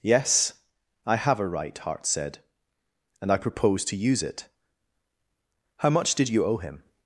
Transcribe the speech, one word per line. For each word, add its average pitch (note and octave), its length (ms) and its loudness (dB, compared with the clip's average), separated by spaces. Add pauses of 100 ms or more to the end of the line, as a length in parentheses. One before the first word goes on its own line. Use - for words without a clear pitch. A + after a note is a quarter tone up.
"Yes, - 520 2 (520)
I A2 100 2
have A#2+ 240 0
a G2 80 0
right," D#2 300 -6
Hart - 280 -8
said, D2 340 -4 (800)
"and G2 100 0
I G2 60 6
propose G2 480 0
to - 100 -4
use G#2+ 280 0
it. - 240 -10 (1300)
How D3+ 120 2
much D#3+ 260 2
did C3 140 0
you A2 160 2
owe A2 120 0
him?" D2 260 -10 (220)